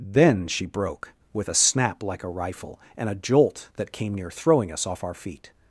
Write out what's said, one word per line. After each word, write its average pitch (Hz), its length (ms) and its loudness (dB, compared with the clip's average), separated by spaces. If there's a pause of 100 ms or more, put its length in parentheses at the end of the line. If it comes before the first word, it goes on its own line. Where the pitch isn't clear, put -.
Then 101 440 4
she - 180 -4
broke, 90 480 -6 (180)
with 104 160 -4
a 87 60 -6
snap - 480 2
like 95 220 -6
a 95 40 -8
rifle, 90 520 -8 (180)
and 113 100 -4
a 104 60 -4
jolt 120 640 2
that - 160 -6
came 104 240 -6
near 90 160 -8
throwing 131 400 2
us 78 160 -6
off 92 160 -8
our 90 100 -8
feet. - 380 -14 (200)